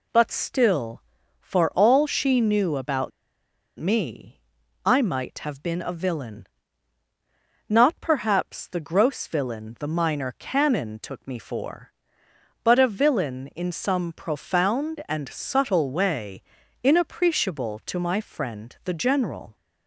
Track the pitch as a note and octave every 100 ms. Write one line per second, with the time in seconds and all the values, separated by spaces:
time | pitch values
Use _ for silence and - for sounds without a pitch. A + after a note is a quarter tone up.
0 | _ A3+ A3+ - - - A#3 D#3+ A2+ A2+
1 | _ _ _ _ _ F#3 E3 - A3 C4+
2 | D4 - C4+ B3+ A3 G#3 F#3 C#3 C3 C3+
3 | - _ _ _ _ _ _ - E3+ A3+
4 | C#3+ - - _ _ _ _ _ F#3 C4
5 | A3 C3 C3 - D#3 C#3 E3+ E3+ - E3+
6 | F#3 D#3+ A#2+ G2 G2 _ _ _ _ _
7 | _ _ _ _ _ _ _ G#3+ C4 -
8 | - C#4 A3 G3 - - - F3+ D3 F3
9 | A#3+ - - D#3 C3 A2 A2 A#2 D3 E3+
10 | E3 D3 C3 - - C4+ D4 G#3+ A2 A2
11 | - C3+ - A#2+ - A#2 G#2 - A#2 _
12 | _ _ _ _ _ _ A3+ A#3+ C4 G3+
13 | D4 B3 C#3+ B2+ C3+ - F3 - - F3+
14 | E3+ - - D3 - F3+ F#3+ B3 D#4 D#4+
15 | - D3+ C#3 - - C4+ C4+ F3+ C#3 C#3+
16 | G3 C3+ G#2 F#2+ _ _ _ _ C4+ D#4
17 | - - F4 - - C#3+ A#2 G#2+ - F3+
18 | F3 G3 - - B2+ G#2+ A#2 - - E3+
19 | B3 C#4+ G3+ G2 - _ _ _